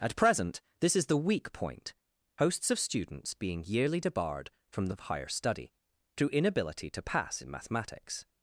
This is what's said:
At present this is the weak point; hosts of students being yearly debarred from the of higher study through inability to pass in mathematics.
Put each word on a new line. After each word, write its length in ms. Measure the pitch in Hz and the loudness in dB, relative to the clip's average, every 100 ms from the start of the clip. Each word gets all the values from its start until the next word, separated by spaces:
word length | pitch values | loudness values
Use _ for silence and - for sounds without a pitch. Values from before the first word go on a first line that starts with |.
At 160 | 110 - | -2 4
present 460 | 226 185 87 - _ _ | 6 6 0 -4 _ _
this 160 | 175 190 | 2 2
is 120 | - | 4
the 100 | 147 | 2
weak 340 | 165 214 - | 4 0 -2
point; 420 | - 76 - - - _ _ _ - | -6 -6 -6 -14 -18 _ _ _ 2
hosts 320 | 160 - - | 2 2 0
of 100 | 240 | 0
students 540 | - 123 82 71 - | 0 -2 -2 -6 -10
being 320 | - 98 85 82 | -4 -2 -2 0
yearly 340 | 110 143 170 | 2 2 2
debarred 500 | 175 - 82 71 67 _ _ | 0 0 0 -4 -8 _ _
from 160 | - 95 | -2 -2
the 80 | |
of 100 | 92 | -2
higher 260 | - 73 65 | -4 -4 -4
study 440 | - 120 104 60 _ _ _ _ - | -2 -2 -2 -8 _ _ _ _ -2
through 120 | 143 | 2
inability 600 | 147 190 180 80 - 78 | 4 2 2 -2 -4 -8
to 120 | - | -8
pass 380 | - 165 80 - | -2 -2 -2 -8
in 120 | 64 | -8
mathematics. 760 | 69 - 113 107 - - - - _ | -12 -4 -4 -4 -12 -12 -12 -12 _